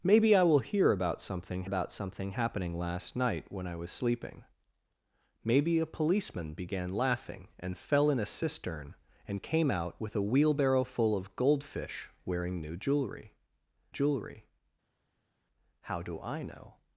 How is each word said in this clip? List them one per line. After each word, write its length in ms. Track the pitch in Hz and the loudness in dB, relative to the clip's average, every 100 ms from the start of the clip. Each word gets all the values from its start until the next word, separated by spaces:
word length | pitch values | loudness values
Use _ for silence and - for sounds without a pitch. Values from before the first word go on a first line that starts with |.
Maybe 320 | 175 220 220 | 6 6 8
I 60 | 202 | 6
will 240 | 175 147 | 8 4
hear 260 | - 202 160 | 4 4 4
about 300 | 98 90 - | 4 0 -2
something 440 | - 92 - 92 | -4 -6 -4 -4
about 280 | 92 95 - | -2 -2 -4
something 420 | - 98 - 98 | -4 -6 -4 -6
happening 440 | 98 117 95 87 85 | -2 -2 -2 -2 -2
last 400 | 87 90 - 123 | -2 -4 -4 -2
night 300 | 123 85 - | 0 -2 -6
when 160 | 98 92 | -8 -6
I 80 | |
was 160 | 85 87 | -6 -6
sleeping. 540 | - 120 117 - - - _ _ _ _ _ _ _ _ _ | -2 -2 -2 -6 -14 -20 _ _ _ _ _ _ _ _ _
Maybe 360 | 113 127 151 165 | 2 2 4 0
a 80 | 160 | -2
policeman 680 | - 156 202 - - 78 | -2 0 2 0 -6 -6
began 400 | 80 92 95 90 | -6 -4 -4 -2
laughing 560 | 98 131 117 - - - - | 0 0 0 -4 -12 -14 -10
and 200 | 92 90 | -8 -8
fell 320 | - 143 151 | 0 2 4
in 100 | 131 | 2
a 60 | 101 | -2
cistern 680 | - 156 - - 80 73 - _ _ - | -2 -2 -2 -4 -8 -10 -16 _ _ -6
and 160 | 101 | -6
came 280 | - 160 151 | -2 2 2
out 280 | 92 85 - | 0 -2 -4
with 160 | 107 | -2
a 80 | 110 | 0
wheelbarrow 600 | 101 131 151 143 135 131 | 2 4 4 2 2 2
full 320 | 127 - 110 101 | 0 0 2 2
of 180 | 95 - | -2 0
goldfish 760 | 131 147 - - - - - _ - | 2 2 0 -8 -6 -10 -14 _ -4
wearing 340 | 87 90 90 | -2 -2 -4
new 160 | 78 85 | -4 -4
jewelry 580 | - 143 113 92 - _ _ _ _ _ _ | 0 0 0 -6 -14 _ _ _ _ _ _
jewelry. 580 | - 143 135 - - _ _ _ _ _ _ _ _ _ _ _ _ _ _ | -2 0 0 -4 -14 _ _ _ _ _ _ _ _ _ _ _ _ _ _
How 200 | - 90 | -6 -6
do 200 | 87 82 | -4 -8
I 200 | 104 156 | -6 -6
know? 360 | 104 - - - _ | -8 -12 -18 -20 _